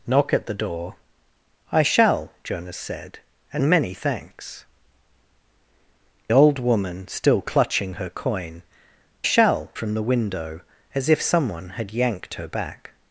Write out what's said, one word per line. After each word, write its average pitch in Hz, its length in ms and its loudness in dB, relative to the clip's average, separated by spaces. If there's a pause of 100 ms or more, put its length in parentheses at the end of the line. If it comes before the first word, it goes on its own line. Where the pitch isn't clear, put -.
Knock 135 260 2
at 113 120 0
the 107 80 -6
door." 92 420 -6 (760)
"I 160 120 4
shall," 143 500 2 (100)
Jonas 90 340 -6
said, 82 420 -10 (340)
"and 147 160 2
many 139 240 2
thanks." - 720 -8 (1700)
Old 143 260 8
woman, 95 500 0
still 117 320 2
clutching 98 540 0
her 92 160 -6
coin, 87 540 -6 (600)
shall 143 500 2
from 107 200 -4
the 110 80 0
window 95 600 -2 (340)
as 135 140 0
if 156 120 4
someone 92 500 0
had 104 220 -6
yanked 117 420 -2
her 82 120 -8
back. 87 440 -8 (180)